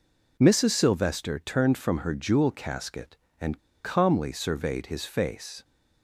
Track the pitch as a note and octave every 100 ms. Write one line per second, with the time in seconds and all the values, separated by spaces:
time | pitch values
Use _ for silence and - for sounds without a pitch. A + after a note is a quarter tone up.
0 | _ _ _ _ D3 G#3+ A#3 - C#3+ F2+
1 | F2+ - - D2+ - C3 C3 B2+ - E2
2 | E2 D2 G2+ A2 - - - C2 - B1
3 | A#1+ _ _ _ E2 D2+ _ _ - -
4 | F#3 B2 C#2+ - - D2+ D#2 B1+ - D#2
5 | - - E2 G#1+ - - _ _ _ _